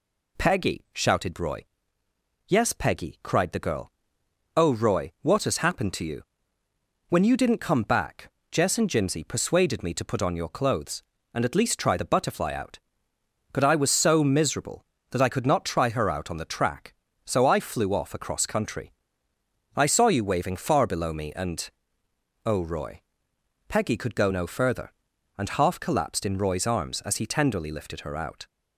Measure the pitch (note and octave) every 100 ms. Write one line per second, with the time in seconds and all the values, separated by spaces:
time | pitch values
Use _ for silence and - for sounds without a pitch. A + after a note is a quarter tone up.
0 | _ _ _ - E3+ G3 G#2+ C#2+ _ -
1 | - F#2 F#2 D#2+ E2 A#1+ _ _ _ _
2 | _ _ _ _ _ F#3+ A#3 - B2 F#2
3 | E2+ - - A#2 F2+ F#2 F2+ C#2 - _
4 | _ _ _ _ _ - E3 A2+ A2+ F2+
5 | C#2 _ C#3 G#3 C#3 - E3 - G2 -
6 | E2 C#2 - _ _ _ _ _ _ _
7 | _ F3 G#3 B3+ B3 A3 - C#3+ G#2 A#2
8 | C#2 - - _ _ - F3+ - G#3+ A#2
9 | F#2+ E2 - A#2 - F3 F3+ - F2+ F2
10 | - A2 F#2 E2+ E2 - C3+ F#2+ C#2+ -
11 | _ _ _ - - F#3 A#3 - - F2+
12 | E2+ F#3 - - D#2 C2+ - - _ _
13 | _ _ _ _ _ - C#3 D#3 C#3 -
14 | E3+ D#3 C#3+ C#3 D3+ G2 - - _ _
15 | _ B2 B2+ C3+ A#2+ D3 - - B2 A2+
16 | G2+ D2+ - E2 D#2+ - A#2+ C#2+ - _
17 | _ _ - B2+ C3 G3+ - - G2 G2
18 | - - - D#2 - A2 G#2+ - - _
19 | _ _ _ _ _ _ _ - D3 -
20 | A#3 D3 G2 F2+ F#2 F#2 - D3+ A2+ E2+
21 | E2 D#2 D2+ D#2 F#2 D#2+ - _ _ _
22 | _ _ _ _ A2+ G2+ E2 D#2+ A#1 -
23 | _ _ _ _ _ _ _ G#3 G#3 A#2+
24 | A#2+ - G2+ F#2+ F2 - B2+ - - _
25 | _ _ _ - G2+ - D#3 - - A#2+
26 | D2+ - G2+ F#2+ G2+ F#2 A#2 A#2 C#2 B1+
27 | - - A2+ - C#3+ G2+ D2+ D2+ - D#2
28 | D#2 D2 D2+ - - _ _